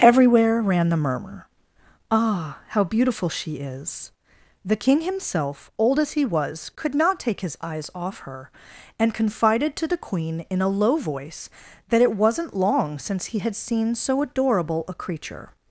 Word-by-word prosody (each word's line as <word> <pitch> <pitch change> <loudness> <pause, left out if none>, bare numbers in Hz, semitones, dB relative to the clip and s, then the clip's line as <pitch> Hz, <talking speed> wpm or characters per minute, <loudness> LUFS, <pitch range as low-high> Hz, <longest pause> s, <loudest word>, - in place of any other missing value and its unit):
Everywhere 235 -2 +8
ran 175 -4 +3
the 165 - +2
murmur, 135 -5 -4 0.6
'Ah! 210 -10 +1
how 210 - +3
beautiful 220 -2 +1
she 155 -1 -5
is!' 135 0 -7 0.5
The 215 +3 +2
King 265 +8 +3
himself, 180 - -4
old 245 +6 +3
as 300 -1 0
he 295 -2 +2
was, 155 - -3
could 300 -3 -4
not 350 +5 +3
take 230 -5 -3
his 175 -8 -5
eyes 155 -2 -7
off 180 +2 -7
her, 130 0 -13 0.5
and 225 0 +2
confided 225 +6 +2
to 320 - -2
the 355 - 0
Queen 165 - -5
in 185 -1 -1
a 190 - +2
low 210 +8 +3
voice 150 - -7 0.4
that 230 0 +5
it 245 -2 +5
wasn't 220 +8 +1
long 185 -6 +1
since 190 +5 -4
he 220 - -3
had 225 0 -3
seen 225 +1 -1
so 265 +4 0
adorable 195 - 0
a 185 - -8
creature. 175 -4 -9
210 Hz, 170 wpm, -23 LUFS, 165-245 Hz, 0.6 s, Everywhere